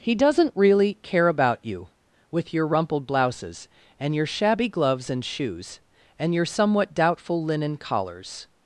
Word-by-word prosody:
He 235 0 +1
doesn't 295 +5 +4
really 200 0 +5
care 170 -2 +1
about 135 -9 +2
you, 95 -5 -10 0.4
with 170 0 -4
your 160 -1 +1
rumpled 155 -2 -1
blouses, 125 -10 -2 0.3
and 145 +3 -3
your 155 0 0
shabby 220 +9 +1
gloves 135 - -1
and 125 -1 -4
shoes, - - -7 0.4
and 160 +4 -1
your 170 0 +1
somewhat 205 +4 +1
doubtful 170 0 0
linen 150 -1 -3
collars. 90 -8 -7
160 Hz, 155 wpm, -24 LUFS, 135-200 Hz, 0.4 s, really